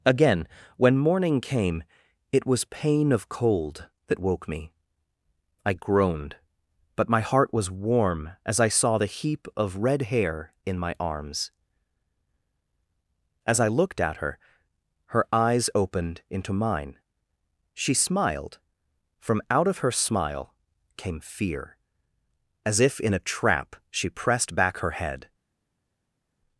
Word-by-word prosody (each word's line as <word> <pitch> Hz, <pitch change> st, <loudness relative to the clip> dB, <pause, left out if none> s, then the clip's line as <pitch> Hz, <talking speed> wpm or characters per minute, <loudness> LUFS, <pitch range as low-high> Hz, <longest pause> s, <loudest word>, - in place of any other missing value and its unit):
"Again, 130 Hz, -, +5 dB, 0.3 s
when 125 Hz, +1 st, +6 dB
morning 160 Hz, -1 st, +3 dB
came, 95 Hz, -10 st, -2 dB, 0.5 s
it 135 Hz, -, +3 dB
was 125 Hz, -3 st, +2 dB
pain 150 Hz, -1 st, +1 dB
of 110 Hz, -5 st, +1 dB
cold 95 Hz, -11 st, -1 dB, 0.2 s
that -, -, -1 dB
woke 90 Hz, -1 st, -2 dB
me. 80 Hz, +1 st, -9 dB, 0.9 s
I 100 Hz, -, +2 dB
groaned, 90 Hz, -6 st, 0 dB, 0.6 s
but 110 Hz, -, 0 dB
my 115 Hz, -1 st, +4 dB
heart 130 Hz, +5 st, +3 dB
was 110 Hz, -5 st, -1 dB
warm 95 Hz, -6 st, 0 dB
as 110 Hz, -2 st, +1 dB
I 115 Hz, -, +6 dB
saw 110 Hz, +1 st, +4 dB
the 105 Hz, -2 st, 0 dB
heap 150 Hz, 0 st, -4 dB
of 100 Hz, -1 st, -2 dB
red 140 Hz, +3 st, +2 dB
hair 80 Hz, -11 st, -2 dB
in 95 Hz, -2 st, -4 dB
my 85 Hz, 0 st, -4 dB
arms. 75 Hz, -4 st, -4 dB, 1.9 s
As 115 Hz, +1 st, +4 dB
I 115 Hz, -, +5 dB
looked 165 Hz, -, +1 dB
at 80 Hz, -3 st, 0 dB
her, -, -, -6 dB, 0.7 s
her -, -, +2 dB
eyes 115 Hz, +1 st, +4 dB
opened 95 Hz, -4 st, -2 dB
into 95 Hz, +1 st, -6 dB
mine. 95 Hz, -10 st, -3 dB, 0.7 s
She -, -, 0 dB
smiled, -, -, +1 dB, 0.6 s
from 110 Hz, -2 st, -1 dB
out 160 Hz, +9 st, +4 dB
of 195 Hz, -, 0 dB
her 125 Hz, -, 0 dB
smile 75 Hz, -10 st, 0 dB, 0.4 s
came 85 Hz, -4 st, -8 dB
fear. -, -, -7 dB, 0.9 s
As 105 Hz, +1 st, +3 dB
if 135 Hz, +1 st, +4 dB
in 110 Hz, -3 st, +1 dB
a 95 Hz, -, 0 dB
trap -, -, 0 dB
she -, -, -2 dB
pressed -, -, 0 dB
back -, -, +3 dB
her -, -, -2 dB
head. -, -, -7 dB
105 Hz, 135 wpm, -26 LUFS, 85-125 Hz, 1.9 s, when